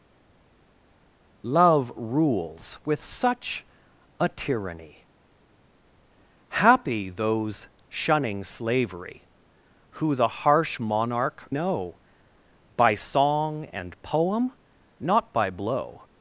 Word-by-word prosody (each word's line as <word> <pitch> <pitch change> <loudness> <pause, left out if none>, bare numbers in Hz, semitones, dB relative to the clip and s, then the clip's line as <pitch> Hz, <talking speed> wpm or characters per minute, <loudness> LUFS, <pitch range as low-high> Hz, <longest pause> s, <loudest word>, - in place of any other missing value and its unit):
Love 150 -1 +5
rules 115 - -2
with 150 0 -2
such 245 0 -1 0.6
a 175 - +3
tyranny, 85 - -6 1.4
Happy 150 - +4
those 110 +2 -3 0.2
shunning 135 -11 0
slavery; 115 -2 -4 0.8
Who 155 -3 +1
the 115 -3 +4
harsh 145 +3 +2
monarch 120 +5 -2
know 145 - -3 0.8
By - - +6
song 150 +6 0
and 90 -3 -10
poem, 210 - 0 0.4
not - - +1
by - - +1
blow. - - -5
130 Hz, 80 wpm, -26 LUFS, 105-155 Hz, 1.4 s, By